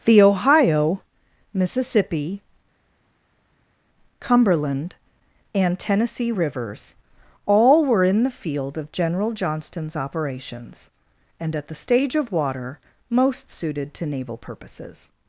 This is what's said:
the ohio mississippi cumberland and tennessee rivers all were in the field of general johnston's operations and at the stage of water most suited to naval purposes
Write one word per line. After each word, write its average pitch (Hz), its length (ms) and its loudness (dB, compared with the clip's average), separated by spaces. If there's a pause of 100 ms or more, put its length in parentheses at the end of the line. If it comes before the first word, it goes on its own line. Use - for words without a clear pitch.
the 226 160 8
ohio 196 840 4 (500)
mississippi 190 880 -2 (1800)
cumberland 165 800 2 (580)
and 180 240 0
tennessee 233 540 -2
rivers 139 680 -6 (500)
all 247 380 6
were 208 220 4
in 202 180 2
the 254 60 0
field 143 480 -6
of 147 160 -8
general 185 400 -2
johnston's 156 640 -6
operations 135 920 -8 (480)
and 160 200 -4
at 143 100 -8
the 160 80 -10
stage 254 400 0
of 277 160 -2
water 135 480 -4 (300)
most 247 420 0
suited 143 440 -6
to 170 100 -6
naval 127 320 -6
purposes - 760 -16 (160)